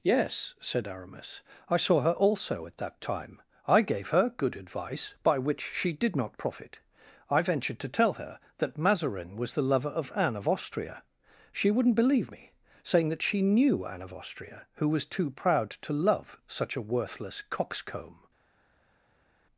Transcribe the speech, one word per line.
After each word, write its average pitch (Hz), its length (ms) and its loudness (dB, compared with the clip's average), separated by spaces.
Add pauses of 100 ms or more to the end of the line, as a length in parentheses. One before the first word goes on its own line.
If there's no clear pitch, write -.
"Yes," - 560 0
said - 280 -4
Aramis, 95 540 -12 (280)
"I 175 80 4
saw 165 240 4
her 156 120 4
also 170 520 2
at 85 120 -16
that - 240 -8
time. - 380 -6 (280)
I 196 160 6
gave 107 260 -2
her 214 240 2
good 123 220 -2
advice, 98 680 -8
by 151 160 4
which 135 240 -2
she - 320 -2
did 185 220 -2
not 120 240 -2
profit. - 400 -6 (500)
I 156 140 4
ventured 156 380 -2
to 135 80 -6
tell 214 240 4
her - 260 -10 (180)
that 139 220 -4
Mazarin 135 560 0
was 120 180 -4
the 156 80 0
lover 135 280 2
of 143 260 -4
Anne 156 200 2
of 104 120 -2
Austria. - 560 -4 (480)
She - 180 2
wouldn't 226 260 4
believe 233 360 4
me, - 240 -20 (280)
saying 165 280 4
that 160 140 -2
she 202 180 0
knew 196 440 4
Anne 95 160 -8
of 92 120 -10
Austria, - 600 -14
who 156 120 0
was 151 180 0
too 151 260 -2
proud 131 400 2
to - 220 -8
love 147 540 0
such - 300 -4
a 107 100 -6
worthless 107 540 -4
coxcomb. - 840 -8 (1300)